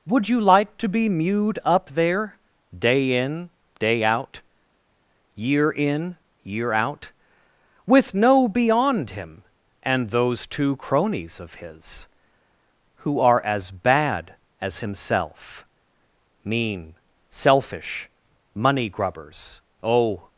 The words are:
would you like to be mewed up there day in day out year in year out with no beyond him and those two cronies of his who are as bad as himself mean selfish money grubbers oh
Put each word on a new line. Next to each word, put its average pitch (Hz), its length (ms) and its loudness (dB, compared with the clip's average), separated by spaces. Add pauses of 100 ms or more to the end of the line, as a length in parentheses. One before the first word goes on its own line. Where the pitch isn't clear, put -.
would 214 200 2
you 240 140 2
like 202 360 4
to 220 120 -2
be 220 200 0
mewed 202 540 0
up 170 280 0
there 175 480 -2 (380)
day 127 400 2
in 151 340 -4 (280)
day 113 240 0
out 113 380 -2 (920)
year 143 380 0
in 151 460 -2 (240)
year 110 320 -4
out 120 400 -2 (760)
with 262 260 6
no 247 360 4
beyond 233 600 0
him 82 320 -12 (400)
and 127 260 0
those 120 360 0
two 139 300 -2
cronies 139 640 -2
of 87 160 -16
his - 520 -12 (880)
who 147 260 -4
are 120 240 4
as 101 260 -4
bad 123 640 0 (240)
as 95 200 -6
himself - 840 -6 (760)
mean 101 520 -4 (340)
selfish - 800 0 (440)
money 123 360 0
grubbers 85 720 -8 (200)
oh 113 560 0